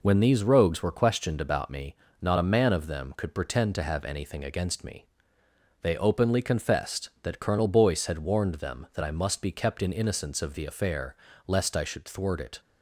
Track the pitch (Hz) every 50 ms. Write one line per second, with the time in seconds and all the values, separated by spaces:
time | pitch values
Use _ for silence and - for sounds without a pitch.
0 | - 101 98 98 110 127 139 113 101 113 135 135 107 85 82 - - 87 - -
1 | 120 113 - - - 87 78 76 76 71 73 71 - - 69 69 69 69 - _
2 | _ _ _ _ 85 90 90 90 85 92 104 117 131 123 98 82 78 82 73 69
3 | 67 67 69 - - 78 _ 98 87 - - 120 113 104 95 - 78 76 80 73
4 | - - 71 73 73 - - 73 69 71 - 87 90 90 - - - - - -
5 | _ _ _ _ _ _ _ _ _ _ _ _ _ _ _ _ - 85 82 -
6 | 98 107 104 - 120 117 120 123 123 - 123 110 - - 110 73 - - - -
7 | - - _ _ - 87 82 - - - 104 104 113 101 90 113 110 95 80 -
8 | - - 87 78 76 85 104 107 101 95 80 73 - 67 65 65 - _ _ -
9 | 82 73 76 80 87 98 - - - 98 - - - 113 - - 98 90 85 104
10 | 110 110 - - - 73 71 - 82 78 69 85 76 71 - - 101 92 80 69
11 | 65 - - _ - - - - _ - 92 95 - - - 82 73 - - -
12 | - - - - 95 95 92 82 - - - - _ _ _ _